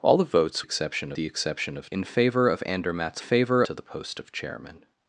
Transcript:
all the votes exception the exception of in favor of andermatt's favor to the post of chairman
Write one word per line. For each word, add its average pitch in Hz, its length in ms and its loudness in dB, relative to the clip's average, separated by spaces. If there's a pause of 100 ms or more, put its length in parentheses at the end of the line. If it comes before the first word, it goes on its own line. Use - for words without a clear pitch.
all 113 160 6
the 190 60 2
votes 82 400 2
exception - 560 -6
the 80 100 -2
exception - 520 -6
of - 160 -12
in 92 140 -4
favor 123 440 4
of 85 160 0
andermatt's 85 580 -4
favor 123 440 2
to - 120 0
the - 80 -10
post - 380 -12
of - 120 -18
chairman - 520 -12 (240)